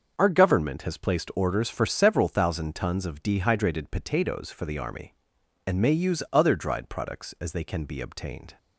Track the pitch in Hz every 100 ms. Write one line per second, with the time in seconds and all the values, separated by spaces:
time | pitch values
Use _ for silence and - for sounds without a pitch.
0 | _ - 196 156 180 117 76 67 - -
1 | - 87 - - 92 98 117 - 110 -
2 | 202 190 90 - 87 82 80 - 90 92
3 | 92 76 107 101 95 110 101 78 76 -
4 | - 156 156 - - - 80 73 58 50
5 | - _ _ _ _ _ - 92 120 160
6 | 185 170 - 143 170 95 76 58 - -
7 | 57 - - - 85 85 82 87 73 71
8 | 60 - 73 62 - - _